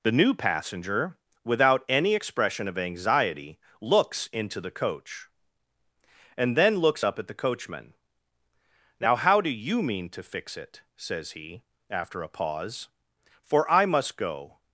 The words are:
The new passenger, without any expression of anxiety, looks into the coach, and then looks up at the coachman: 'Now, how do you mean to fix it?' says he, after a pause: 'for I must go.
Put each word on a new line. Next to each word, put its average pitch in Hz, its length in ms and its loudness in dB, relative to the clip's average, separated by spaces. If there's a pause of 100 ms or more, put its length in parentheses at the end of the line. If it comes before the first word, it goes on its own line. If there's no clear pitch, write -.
The 113 80 4
new 185 220 4
passenger, 98 840 -2 (260)
without 131 440 4
any 160 280 2
expression 110 540 -2
of 92 100 -4
anxiety, 90 800 -2 (220)
looks - 500 0
into 104 300 -6
the 92 100 -8
coach, - 560 -6 (1080)
and 123 180 0
then 202 220 6
looks 160 260 2
up 101 160 0
at 104 100 -8
the - 60 -14
coachman: 87 640 -6 (1040)
'Now, 113 160 4
how 185 260 4
do 175 80 -4
you 135 320 -2
mean 98 280 -4
to - 120 -12
fix - 340 -10
it?' - 280 -16 (140)
says - 360 -8
he, 82 300 -16 (260)
after 87 340 -6
a 78 60 -8
pause: 82 600 -6 (520)
'for 151 300 2
I 185 140 6
must 151 320 0
go. 73 420 -6 (160)